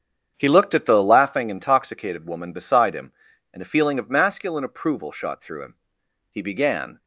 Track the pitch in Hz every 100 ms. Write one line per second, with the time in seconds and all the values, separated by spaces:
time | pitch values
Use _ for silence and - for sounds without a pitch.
0 | _ _ _ _ 139 165 202 160 - 107
1 | 98 120 139 139 113 95 - 135 - 113
2 | 104 82 80 85 87 85 - 127 110 78
3 | 67 _ _ _ _ - 92 151 147 135
4 | 107 139 190 - 190 156 131 - 160 123
5 | 78 - 85 67 - 76 65 _ _ _
6 | _ _ _ 107 95 95 143 95 64 -